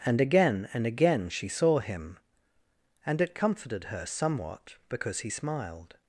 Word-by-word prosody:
And 120 0 +2
again 135 - +5
and 115 -2 -1
again 120 - +3
she 100 - -5
saw 160 +8 +4
him, 90 -7 -9 0.9
and 150 +3 0
it 175 0 0
comforted 185 - -2
her 90 - -8
somewhat 155 - -4
because - - -4
he - - -7
smiled. 85 - -7
125 Hz, 150 wpm, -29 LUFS, 95-160 Hz, 0.9 s, again